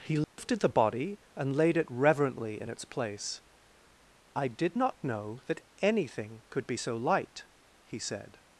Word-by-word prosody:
He 155 Hz, -2 st, 0 dB
lifted 205 Hz, +9 st, -1 dB
the -, -, +6 dB
body 135 Hz, -, +3 dB, 0.2 s
and 135 Hz, -1 st, -1 dB
laid 165 Hz, +2 st, +6 dB
it 160 Hz, -, +4 dB
reverently 130 Hz, -5 st, +3 dB
in -, -, -8 dB
its 115 Hz, -, -7 dB
place. 105 Hz, -3 st, -4 dB, 0.9 s
"I 140 Hz, -1 st, +1 dB
did 165 Hz, -, -1 dB
not 255 Hz, -6 st, +1 dB
know 110 Hz, -1 st, -4 dB
that 165 Hz, -, -2 dB, 0.2 s
anything 115 Hz, -, +1 dB
could 135 Hz, -, -3 dB
be 125 Hz, -2 st, -2 dB
so 115 Hz, 0 st, -2 dB
light," 170 Hz, +11 st, +1 dB, 0.4 s
he -, -, -9 dB
said. -, -, -6 dB
135 Hz, 160 wpm, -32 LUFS, 115-165 Hz, 0.9 s, the